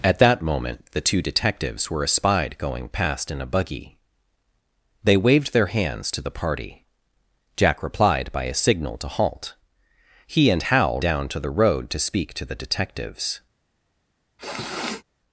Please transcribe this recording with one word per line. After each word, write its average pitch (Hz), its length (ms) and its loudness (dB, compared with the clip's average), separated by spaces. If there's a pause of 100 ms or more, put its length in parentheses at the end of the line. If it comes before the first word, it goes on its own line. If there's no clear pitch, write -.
At 95 160 2
that 123 220 6
moment 67 500 -4
the - 100 -2
two 92 200 2
detectives - 680 -4
were 78 120 -2
espied 90 540 0
going 64 320 -6
past 73 400 -4
in 71 120 -6
a 65 40 -6
buggy. 64 520 -4 (1040)
They 101 140 6
waved 131 360 4
their 107 140 4
hands 85 440 -2
to - 100 -6
the - 100 -6
party. - 540 -6 (720)
Jack 82 280 2
replied 76 480 2
by 65 140 -4
a 64 80 -4
signal 78 440 0
to - 100 -10
halt. - 460 -4 (720)
He 147 240 4
and 95 140 2
Hal 76 380 2
down 71 300 0
to - 100 -6
the 69 120 -4
road 78 400 2
to - 80 -4
speak - 340 -2
to - 120 -10
the - 100 -8
detectives. - 840 -6 (1900)